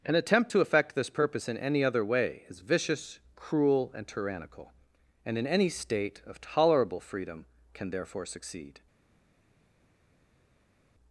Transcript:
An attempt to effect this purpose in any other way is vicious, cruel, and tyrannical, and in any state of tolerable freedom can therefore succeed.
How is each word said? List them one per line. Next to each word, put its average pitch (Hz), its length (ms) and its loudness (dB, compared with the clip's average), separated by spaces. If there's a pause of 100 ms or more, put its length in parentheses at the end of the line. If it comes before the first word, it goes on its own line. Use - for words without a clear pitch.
An 147 120 0
attempt 208 360 4
to 196 100 4
effect - 340 2
this 127 140 -2
purpose 113 400 -2
in 113 80 -4
any 139 260 0
other 120 220 2
way 107 440 0
is - 120 -16
vicious, 147 580 -2 (160)
cruel, 139 580 2
and 107 140 -12
tyrannical, 92 640 -8 (520)
and 113 120 -2
in 117 100 -2
any 180 220 2
state - 560 -4
of - 160 -16
tolerable 131 600 2
freedom 87 460 -10 (260)
can 95 180 -8
therefore 92 340 -6
succeed. 78 560 -14 (2250)